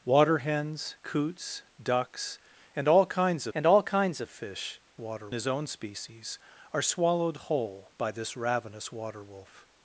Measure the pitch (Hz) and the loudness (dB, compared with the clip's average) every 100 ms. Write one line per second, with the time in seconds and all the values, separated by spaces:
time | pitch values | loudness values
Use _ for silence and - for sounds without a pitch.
0 | - 139 151 156 139 151 151 156 - - | 6 6 6 4 0 -2 -4 -8 -12 -14
1 | - 151 151 180 - - - - 117 123 | -4 -2 -2 -4 -12 -12 -16 -8 0 0
2 | 123 - - - - - - - 143 175 | -2 -8 -12 -12 -20 -20 -10 -2 6 6
3 | 185 - 185 165 117 156 160 202 196 196 | 6 2 0 0 -4 2 6 6 6 0
4 | 196 151 117 - 107 95 - - _ - | 0 -2 -8 -8 -10 -8 -10 -12 _ -12
5 | 113 110 104 117 117 135 151 - 104 101 | -8 -8 -6 -4 -2 -2 -4 -10 -10 -10
6 | - 113 110 - - - - 151 - - | -16 -14 -14 -14 -18 -20 -6 -2 -2 2
7 | 170 175 170 147 - 147 110 95 98 - | 2 2 0 -4 -2 -2 -2 -8 -18 -4
8 | 113 107 110 127 117 123 110 104 - 113 | -4 -4 -8 -4 0 -2 -2 -12 -12 -8
9 | 110 107 101 98 95 - - _ | -10 -10 -16 -18 -18 -20 -20 _